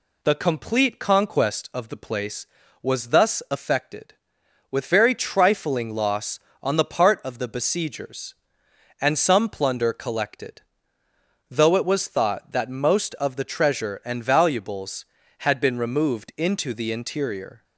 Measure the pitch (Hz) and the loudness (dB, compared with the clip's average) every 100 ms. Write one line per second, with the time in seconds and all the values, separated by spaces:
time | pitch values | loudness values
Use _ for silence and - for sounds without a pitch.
0 | _ _ - 147 180 160 - 240 269 - | _ _ 0 2 0 0 -2 2 2 0
1 | - 196 208 147 110 - - 131 110 127 | 2 2 4 2 0 -2 -8 -10 -8 -14
2 | - 107 104 - - _ _ _ 127 127 | -6 -4 -4 -8 -16 _ _ _ -2 -2
3 | 117 156 214 - - 143 - 131 _ - | 2 4 4 0 -6 -6 -2 -2 _ -16
4 | - _ _ _ _ _ _ 135 - 185 | -16 _ _ _ _ _ _ -4 2 4
5 | 240 247 - 196 185 214 156 127 113 110 | 4 0 -2 2 4 2 -2 -4 -4 -2
6 | 104 104 - - _ _ 135 156 151 - | 0 -2 -6 -12 _ _ -2 0 0 4
7 | 185 202 135 120 123 123 - 175 156 - | 4 4 -6 -8 -6 -4 -4 -4 -6 -8
8 | - - - _ _ _ _ _ _ _ | -14 -14 -18 _ _ _ _ _ _ _
9 | 143 156 - 190 220 - 139 127 117 - | -2 0 4 4 2 0 0 2 -2 -2
10 | 127 110 107 - - - _ _ _ _ | -6 -4 -6 -8 -16 -16 _ _ _ _
11 | _ _ _ _ _ 127 156 185 175 190 | _ _ _ _ _ 2 4 4 2 -2
12 | - 139 110 98 _ 123 117 131 143 202 | -2 0 0 -2 _ -6 -4 -2 2 2
13 | - - 143 131 131 - 151 135 107 98 | -2 -4 -4 -4 -8 0 0 0 -6 -6
14 | 123 120 113 139 175 123 98 98 95 - | -8 -6 2 4 4 0 -6 -8 -8 -12
15 | - _ _ _ 143 135 135 120 117 135 | -16 _ _ _ 0 2 2 0 -2 0
16 | 156 113 - - 170 202 135 113 113 113 | 0 -2 -6 -4 -2 -2 -4 -4 -4 -4
17 | 120 151 135 98 95 113 _ | -6 -4 -4 -4 -10 -16 _